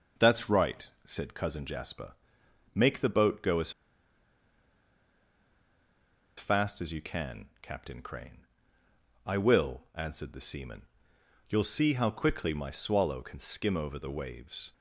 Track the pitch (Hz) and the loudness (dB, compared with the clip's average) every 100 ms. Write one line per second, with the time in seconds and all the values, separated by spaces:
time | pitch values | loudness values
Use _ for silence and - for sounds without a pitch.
0 | _ _ 113 117 - 101 78 - - _ | _ _ 6 6 4 4 4 -2 -14 _
1 | - - 73 - 82 73 69 69 60 - | -6 -4 -4 -4 -4 -4 -6 -6 -6 -10
2 | 50 - _ _ _ _ _ 98 127 - | -12 -14 _ _ _ _ _ 2 4 4
3 | 123 107 107 - 98 85 80 - _ _ | 2 4 4 4 0 2 0 -6 _ _
4 | _ _ _ _ _ _ _ _ _ _ | _ _ _ _ _ _ _ _ _ _
5 | _ _ _ _ _ _ _ _ _ _ | _ _ _ _ _ _ _ _ _ _
6 | _ _ _ - - 101 104 - 80 80 | _ _ _ -16 0 2 2 -2 -4 -6
7 | - 87 69 53 52 _ - 73 - 62 | -6 -6 -6 -8 -16 _ -12 -12 -10 -12
8 | - 60 60 - _ _ _ _ _ _ | -10 -12 -12 -20 _ _ _ _ _ _
9 | _ _ - 101 104 110 69 64 _ - | _ _ -4 2 6 6 4 -6 _ -8
10 | 80 - 67 67 - 73 64 52 - _ | -6 -6 -10 -8 -6 -6 -10 -14 -18 _
11 | _ _ _ _ _ 107 101 - 151 127 | _ _ _ _ _ 0 2 2 2 4
12 | 113 - 156 - 82 76 69 - - 104 | 0 2 0 0 -2 -2 -6 -6 2 4
13 | 85 65 - 73 - - 104 90 73 73 | 4 0 -10 -10 -8 -2 0 0 -2 -6
14 | 73 71 65 60 62 - - _ | -6 -6 -8 -12 -12 -12 -12 _